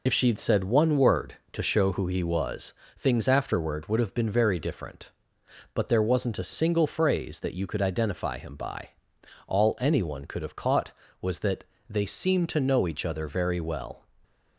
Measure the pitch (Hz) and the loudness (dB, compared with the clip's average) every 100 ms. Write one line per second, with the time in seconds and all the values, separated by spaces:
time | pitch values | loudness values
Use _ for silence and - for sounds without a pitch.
0 | 127 - 123 104 - 104 95 127 165 147 | 0 2 2 2 2 2 4 2 4 4
1 | 127 78 71 - _ - - 107 95 92 | 4 4 -2 -16 _ -6 0 2 2 2
2 | 90 92 85 85 62 62 - - - - | -2 0 0 0 -2 -6 -8 -12 -20 -2
3 | 139 120 117 135 - 95 80 76 78 110 | 0 2 4 2 2 -2 0 -4 -2 -2
4 | 113 - 113 110 113 90 82 - 55 - | 0 -2 0 2 2 0 -4 -8 -14 -14
5 | - _ _ _ _ - - - 107 113 | -20 _ _ _ _ -20 -8 -4 2 2
6 | 107 123 123 104 - - 165 170 156 - | 4 2 0 -4 -4 0 0 2 0 2
7 | 160 87 64 - - 90 98 95 95 92 | 0 0 -2 -6 -6 -4 -4 0 0 0
8 | 113 92 78 64 73 71 55 50 - _ | -2 -2 -4 -6 -10 -8 -8 -8 -12 _
9 | _ _ - - - 98 110 - 131 156 | _ _ -20 -20 -2 2 2 2 0 2
10 | 82 69 - 92 78 - 127 135 - _ | 0 -4 -6 -6 -8 -4 0 0 -2 _
11 | - _ 92 87 104 95 - _ _ 104 | -20 _ -4 -2 -2 -2 -8 _ _ -2
12 | 104 - 185 185 170 156 131 135 90 76 | -2 -2 0 2 0 0 2 2 2 -2
13 | 87 76 76 92 90 90 80 73 58 - | -4 -4 -4 0 0 0 -2 -4 -6 -12
14 | _ _ _ _ _ | _ _ _ _ _